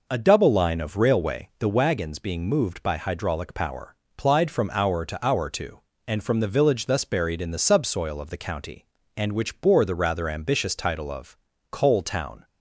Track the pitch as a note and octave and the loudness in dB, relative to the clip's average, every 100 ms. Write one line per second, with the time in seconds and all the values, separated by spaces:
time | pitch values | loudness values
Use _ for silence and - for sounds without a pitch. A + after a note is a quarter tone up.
0 | _ B2 A2+ G#3 F#3 G2+ E2+ E2 D2+ G2 | _ 0 6 8 8 6 2 0 -4 2
1 | A#2+ A2+ D#2 A#1+ - _ G#2+ G#2 D3 A#2 | 4 4 2 -4 -10 _ 0 2 2 0
2 | D#2+ D2+ G2+ F2 F2 D3+ G#2 - F#2+ E2 | -4 -6 -6 -4 -2 0 -2 -2 -4 -4
3 | - E2+ G2 D#2+ F2 - D#2+ C2 - _ | -4 -2 -2 -2 -6 -6 -6 -6 -14 _
4 | _ - C#3 D3 E3 - G#2 G#2 G2+ E2+ | _ -2 2 2 2 0 -2 0 0 0
5 | E2 - B2+ A#2 D2+ - C2+ - _ _ | -4 -4 0 0 -2 -6 -10 -14 _ _
6 | - G#2+ - A2+ G#2+ A#2 D3+ A#2+ - C3+ | -6 -6 0 0 0 2 2 2 -2 -2
7 | - G2 E2+ E2 E2+ E2 - G3+ C#3 G2 | -2 -2 0 -2 -4 -4 2 2 2 -4
8 | D#2+ D2 D2 - - D#2 E2 C2 _ _ | -4 -6 -8 -8 -6 -8 -10 -16 _ _
9 | _ - G#2 G#2 A2+ - F#3+ F#3 G2+ E2+ | _ -6 -2 -2 -4 0 4 4 4 0
10 | E2+ E2+ E2 D#2 D#2+ C#3 F#2+ - F2+ D#2+ | 0 0 -4 -4 -2 -2 -2 -2 -2 -2
11 | D2 C#2 - _ _ _ _ - C#3 A2 | -6 -8 -12 _ _ _ _ 0 2 2
12 | - F2 C2+ A1 _ _ | 0 -6 -6 -12 _ _